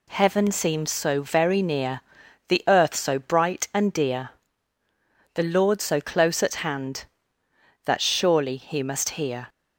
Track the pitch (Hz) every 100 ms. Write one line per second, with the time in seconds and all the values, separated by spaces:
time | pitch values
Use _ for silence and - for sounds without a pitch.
0 | _ - 196 202 202 - 165 156 156 -
1 | 160 143 143 165 170 196 185 143 131 131
2 | _ - - _ _ 220 - 190 160 -
3 | - 135 - 170 170 185 - 208 208 165
4 | 139 127 127 _ _ _ _ _ _ _
5 | _ _ _ - 170 180 196 208 - 147
6 | - 185 165 165 180 - 165 139 135 135
7 | - _ _ _ _ _ _ _ - 127
8 | - - 185 160 135 131 - 151 135 135
9 | - - 143 120 120 _ _